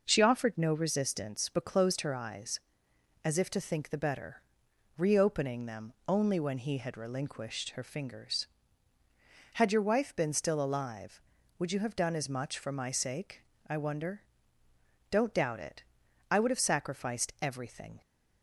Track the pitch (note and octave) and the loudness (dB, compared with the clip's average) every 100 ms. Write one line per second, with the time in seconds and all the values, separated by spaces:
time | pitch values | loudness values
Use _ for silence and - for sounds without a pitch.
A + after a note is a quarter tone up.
0 | - - G#3+ B3+ A#3+ E3+ D#3+ D#3 D#3+ D3 | 4 6 8 6 2 2 2 2 2 0
1 | C3+ - G#2+ G#2 - F3 - G3 F#3 - | -2 -4 -8 -6 -4 -4 0 2 4 2
2 | D#3 C3 A2+ G2+ A2+ - _ _ _ _ | -2 -4 -6 -10 -8 -10 _ _ _ _
3 | _ _ D#3 D#3 F#3 G3 - D#3+ - D3+ | _ _ 0 0 0 -2 -2 -4 -4 -2
4 | D3+ B2+ E2 - _ _ _ _ _ - | -2 -2 -8 -16 _ _ _ _ _ 0
5 | F#3+ G3+ G3+ - C3+ A#2+ A#2 A2 A2 - | 4 6 6 4 -2 -4 -6 -8 -10 -10
6 | - G3 G#3+ F#3 D3 C3 C3 C#3 B2 A2+ | 0 2 4 2 0 -2 -2 -4 -4 -8
7 | A#2 B2+ C#3+ - A2 - - - B2 D3+ | -6 -4 -6 -6 -8 -8 -8 -8 -8 -8
8 | C3+ A2 A2+ - - _ _ _ _ _ | -8 -10 -6 -6 -6 _ _ _ _ _
9 | _ _ _ - - - A3+ G#3+ G3+ A#3+ | _ _ _ -20 -14 2 4 4 2 0
10 | C#4+ - D#3 D3 - D3+ C#3 C#3 C3 G#2+ | 0 -2 0 0 0 0 0 -2 -4 -8
11 | F#2+ - _ _ _ _ F3 G3 A3 - | -14 -18 _ _ _ _ -2 -2 -2 0
12 | E3+ E3 C3+ C3+ C#3+ - C#3 C#3 B2+ C3 | 0 0 -2 -4 -4 -6 -6 -6 -4 -4
13 | C3 C3+ G3+ - _ _ - D3+ D3 D3 | -4 -6 -10 -16 _ _ -6 -4 -2 -2
14 | E3 G3+ _ _ _ _ _ _ _ _ | -6 -8 _ _ _ _ _ _ _ _
15 | _ G3+ A3+ - C3 A2 D2+ - - _ | _ 2 4 2 0 -2 -10 -14 -20 _
16 | _ _ _ F#3+ A#3 B3+ - D3+ - C3+ | _ _ _ 2 4 2 2 0 -2 -6
17 | B2+ A#2+ - _ C#3+ B2 A#2+ - G#2 A2+ | -6 -4 -4 _ -4 -4 -12 -12 -16 -18
18 | _ _ _ _ | _ _ _ _